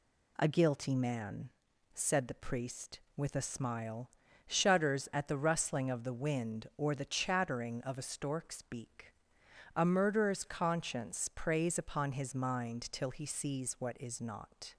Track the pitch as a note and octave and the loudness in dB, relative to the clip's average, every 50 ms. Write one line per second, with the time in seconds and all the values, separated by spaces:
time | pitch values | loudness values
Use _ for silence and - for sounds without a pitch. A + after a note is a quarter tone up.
0 | _ _ _ _ _ _ _ - - D#3 C3+ E3+ E3+ D#3 C#3+ - - C#3 C3+ B2+ | _ _ _ _ _ _ _ 0 0 4 6 6 6 6 6 2 0 0 2 2
1 | B2+ A#2+ A#2+ A#2 G#2+ G2 G#2+ A2+ - B2+ _ _ _ _ _ _ _ _ - - | 2 2 0 -2 -4 -6 -6 -8 -8 -10 _ _ _ _ _ _ _ _ -6 -2
2 | - - D#3+ C#3+ B2+ - - - - - C#3+ B2 A#2+ B2 - - - - - - | 0 4 4 2 2 0 -8 -8 -4 -2 -2 -2 -2 -4 -8 -10 -12 -14 -14 -18
3 | - _ _ - C#3+ C#3 - C#3 - - - - C3+ B2 A#2 A#2 A2+ A2+ A2 A#2 | -20 _ _ -2 -2 0 0 -2 -2 -2 -4 -2 -2 -2 -2 -2 -4 -6 -6 -8
4 | B2+ - - _ _ _ - - _ - - - - G#3 F#3 F3+ D#3 C#3+ C#3 C3+ | -10 -12 -16 _ _ _ -20 -20 _ -2 0 4 6 8 8 8 6 4 2 2
5 | - - - C#3+ C#3 - D3+ C#3 C#3 D#3+ D#3+ D3+ - - - C#3+ C3 C3 B2+ A#2 | -2 -2 -2 -2 0 0 -2 2 4 4 4 4 0 0 0 0 0 0 -2 -2
6 | A#2 B2+ B2 A#2 C#3 D3+ D3 B2+ A#2 A2+ A2 A2 - - _ - D3 D3 D3 B2+ | -4 -6 -4 -2 0 0 0 0 0 -2 -4 -6 -8 -10 _ -2 0 0 0 -2
7 | C#3+ - - - - - F#3 F#3 F#3 - C3 A#2+ A#2 A#2 A#2 A#2+ - C3+ C3+ C3+ | -4 -4 -2 -2 0 2 2 2 2 2 0 -2 -2 -4 -6 -6 -6 -6 -6 -6
8 | - - - - - C#3 D3+ E3 - - - - - _ A#2+ A#2+ A2 _ _ - | -6 -8 -8 -4 -4 -2 -2 -4 -4 -8 -14 -14 -10 _ -10 -10 -10 _ _ -20
9 | - - _ _ _ _ _ _ - - - - - - - - E3+ F3 F3+ F#3 | -20 -20 _ _ _ _ _ _ -20 -20 -20 -20 -20 -6 0 2 4 4 6 6
10 | G3 G#3 G3+ A3 G#3+ G3+ F#3+ - - - - - F3+ E3+ E3+ E3+ - - - B2 | 4 4 4 4 4 2 2 -2 -4 -8 -2 0 2 2 2 0 -2 -4 -4 -4
11 | A2 G2 F2 - - - _ - - E3+ D#3+ D#3+ E3 F3 - - - - - D3+ | -4 -6 -6 -4 -6 -6 _ -2 0 2 2 4 2 2 0 -2 -4 -2 -2 -2
12 | C#3+ C#3+ B2+ C3+ C#3 B2+ - C3 B2+ B2+ B2+ B2 A#2+ A#2 A#2 A#2+ - - - - | 0 0 -2 -4 -4 -4 -2 -2 0 0 0 -2 -2 -4 -6 -6 -8 -8 -6 -4
13 | D3 C3 C3 - D3+ C3+ - - - C#3+ C#3 C3 C3 A#2+ - _ B2+ B2 A#2 - | -4 -4 -4 -6 -8 -6 -6 -4 -2 -2 -2 -2 -4 -6 -6 _ -4 -4 -4 -6
14 | C3+ A#2+ A#2 - A#2 A2+ G#2 G2+ - - _ _ - - - | -8 -8 -6 -6 -6 -6 -6 -8 -10 -14 _ _ -16 -16 -14